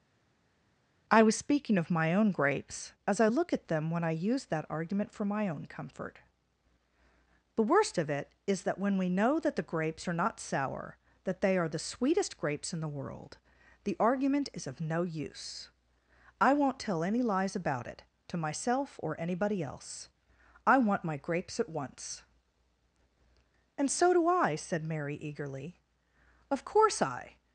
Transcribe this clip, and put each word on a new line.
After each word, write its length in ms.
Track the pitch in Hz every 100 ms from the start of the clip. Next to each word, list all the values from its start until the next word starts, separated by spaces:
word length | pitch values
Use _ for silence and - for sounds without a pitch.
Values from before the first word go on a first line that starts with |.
| _ _ _ _ _ _ _ _ _ _ _
"I 120 | 220
was 140 | 220 -
speaking 420 | - 285 - 196
of 120 | 165
my 240 | 165 160
own 180 | 185 220
grapes, 600 | 165 143 135 - - - _ -
as 140 | 202
I 80 | 220
look 260 | 247 349
at 160 | 269 -
them 240 | 160 160
when 100 | 170
I 80 | 170
use 360 | 160 190 262 -
that 200 | 160 -
argument 440 | 151 165 202 214
for 120 | -
my 240 | 202 208 208
own 180 | 147 160
comfort. 520 | - 147 - - - _ _ _ _ _ _ _ _ _ _ _ _ _
The 80 | -
worst 340 | 220 370 415 -
of 140 | 151
it 220 | 143 - _ -
is 160 | 190
that 180 | 190 -
when 180 | 202 196
we 100 | 180
know 300 | 185 226 311
that 160 | 202
the 80 | 185
grapes 460 | 165 165 156 160 -
are 100 | 165
not 220 | 196 -
sour, 580 | - 160 135 - - - _ _
that 200 | - 180
they 140 | 196 185
are 120 | 165
the 100 | 156
sweetest 600 | - - 254 359 - -
grapes 360 | 156 147 -
in 60 | 165
the 140 | 156
world, 440 | 143 135 - - - _ _ - _
the 120 | - -
argument 500 | 220 262 269 285 277
is 140 | - 151
of 140 | 123
no 240 | 160 165
use. 680 | 175 160 - - - - - _ _ _ _ _ - _
I 140 | 220
won't 260 | 294 277 254
tell 240 | - 165
any 180 | 170 233
lies 320 | 247 190 196
about 320 | 196 165 127 117
it, 160 | - _ _ -
to 80 | 175
myself 640 | 156 151 247 254 277 -
or 180 | 156 151
anybody 420 | 165 180 208 208
else. 460 | 139 - - - - _ _ _ - - -
I 120 | 262
want 260 | 220 196
my 140 | 170 147
grapes 420 | - 170 - -
at 100 | -
once." 540 | 160 135 - - - _ _ _ _ _ _ _ _ _ _ _ _ _ _ _ -
"And 140 | 277
so 200 | - 349
do 140 | 349 330
I," 300 | 359 233 156
said 260 | - 165
Mary, 340 | 160 156 143 147
eagerly; 600 | 151 147 143 135 147 - _ _ _ _ _ _ _
"of 140 | 277
course 360 | - 415 427 -
I 360 | 139 123 - - _